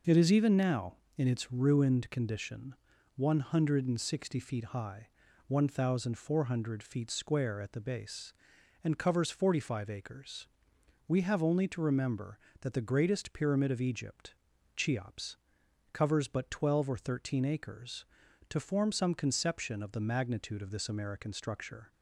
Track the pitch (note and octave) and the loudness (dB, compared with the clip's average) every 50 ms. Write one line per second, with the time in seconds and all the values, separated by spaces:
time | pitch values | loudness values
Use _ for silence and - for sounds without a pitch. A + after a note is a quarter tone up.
0 | _ E3+ D#3+ E3 E3+ E3 G#3 A3 G#3+ A3+ G3+ F#3+ F#3+ F#3 D3+ A2 F2+ F2+ - _ | _ 8 8 8 8 8 6 6 6 6 6 6 4 4 2 0 -2 -6 -12 _
1 | _ _ _ - C3+ B2+ B2 - - - B2+ B2 C3 C#3+ D3 C#3+ C#3 C3+ C3 B2 | _ _ _ 2 2 2 2 2 -2 -6 -2 2 4 6 6 6 6 6 4 2
2 | A#2 - - B2+ A#2+ G#2+ A2 G#2 - - A#2+ A2 A#2 C3+ B2+ _ _ _ _ _ | 2 -2 -2 -2 -2 -2 -2 -6 -6 -10 -10 -12 -12 -14 -16 _ _ _ _ _
3 | _ _ _ - C3 D3+ D#3 D#3 C3 - - D#3+ D#3 D3 C#3+ C#3 C3 B2+ A#2+ A2+ | _ _ _ 0 2 2 2 2 2 2 2 4 4 4 4 2 2 0 -2 -2
4 | - - - - - - - B2+ - - B2+ A#2+ A2 - - B2 A2 G2+ G2 G#2 | -2 -4 -6 -6 -6 -6 -6 -6 -4 -4 -6 -6 -6 -6 -8 -6 -6 -8 -10 -14
5 | A2+ _ _ _ _ _ _ _ _ - C3 C#3+ C#3+ C#3 - - C3 B2+ B2+ B2 | -18 _ _ _ _ _ _ _ _ -2 2 2 2 2 2 0 2 2 2 0
6 | - B2 A2 - - - D3 D#3+ C#3+ A#2+ B2+ A#2 A2 A#2 A2+ G#2 - - - B2+ | 0 -4 -6 -6 -4 -2 0 0 0 0 -2 -2 -2 -4 -6 -8 -10 -8 -8 -8
7 | A2+ - - - - - D3+ D3 C3+ A#2 G2+ G2+ G#2 G2+ - A#2 G#2 C3+ B2+ A2+ | -6 -6 -8 -8 -4 -2 0 0 0 -2 -2 -6 -8 -8 -10 -10 -8 -6 -8 -8
8 | G#2 - - - - - _ _ _ _ - _ _ _ _ _ - E3 D#3 - | -8 -12 -14 -14 -14 -16 _ _ _ _ -20 _ _ _ _ _ -2 -2 -2 2
9 | - F#3 E3 F3 E3 - - - F#3+ F#3+ F3+ D3 - - A#2+ G#2+ G#2 G2+ G#2+ G2 | 0 2 2 2 0 0 -2 0 2 2 2 2 -2 -2 -6 -6 -4 -6 -8 -10
10 | - - B2 C3+ C#3 - - - - _ _ _ _ _ _ _ _ _ _ _ | -10 -14 -18 -16 -16 -14 -16 -16 -16 _ _ _ _ _ _ _ _ _ _ _
11 | _ - D#3+ G3 F3 F#3+ G#3+ F3+ D#3+ D#3+ E3+ F#3 F#3+ F#3 - F3 D#3+ D3+ C#3 C3+ | _ 0 0 2 2 2 0 2 2 2 2 2 0 -2 -2 -2 0 2 2 2
12 | C3+ B2+ A#2 G2 G2+ F#2+ G#2 _ _ - _ _ - C3+ - C3+ A2+ G#2 B2+ C#3 | 2 0 -2 -4 -6 -12 -14 _ _ -20 _ _ -8 -4 -4 -4 -2 0 2 2
13 | D#3+ F3+ G3+ F#3+ - - _ - D3+ D3 C#3+ C3+ C#3 C3+ C3 A#2 B2+ B2+ A#2 - | 4 2 0 -2 -4 -12 _ -2 0 2 2 2 2 2 0 0 0 -2 -2 -4
14 | A2 G#2 - - _ - _ _ _ _ _ _ _ _ _ - - D#3+ C3+ G2+ | -8 -14 -16 -18 _ -20 _ _ _ _ _ _ _ _ _ -4 0 0 0 -2
15 | F2 - - - - - - _ _ _ _ _ _ _ _ _ _ _ - - | -4 -10 -14 -12 -12 -12 -12 _ _ _ _ _ _ _ _ _ _ _ 0 0
16 | D#3 C#3+ D#3 D3+ C#3 - - C3 B2+ _ - - D#3 D3 D3 D3+ C#3+ C3+ B2+ G#2+ | 2 4 4 2 2 0 -4 -4 -4 _ -6 0 0 2 2 2 2 0 -4 -4
17 | _ - B2 B2+ _ - C#3 C3+ B2+ C#3 D#3 D3 - - - - B2 B2 - - | _ -4 -4 -4 _ -2 0 0 2 0 0 -4 -6 -12 -14 -14 -12 -12 -12 -14
18 | - _ _ _ _ _ _ _ - _ - D#3 - - F#3+ G3+ G#3 G#3+ G3+ - | -14 _ _ _ _ _ _ _ -18 _ -6 -6 -4 0 0 0 2 0 0 0
19 | F#3 F3+ E3+ - - C#3 B2 - - E3+ E3 - - - A2+ G2+ G#2 G2+ - A2+ | 0 0 0 2 0 0 0 0 -2 -2 -2 -4 -6 -6 -6 -6 -6 -6 -4 -2
20 | G#2+ A2 A#2+ B2+ C3 A#2+ A#2+ G#2 - - A2 G2+ G2+ F#2+ G#2 G2+ - - G#2+ G#2 | -2 0 0 0 0 0 -2 -4 -4 -6 -8 -8 -6 -6 -6 -6 -6 -4 -4 -4
21 | G#2 G2+ G2+ - - G#2+ G2 - - - G#2 - - - A2+ A2 A2 - _ _ | -4 -6 -6 -6 -8 -10 -10 -8 -6 -6 -8 -6 -8 -14 -14 -16 -18 -20 _ _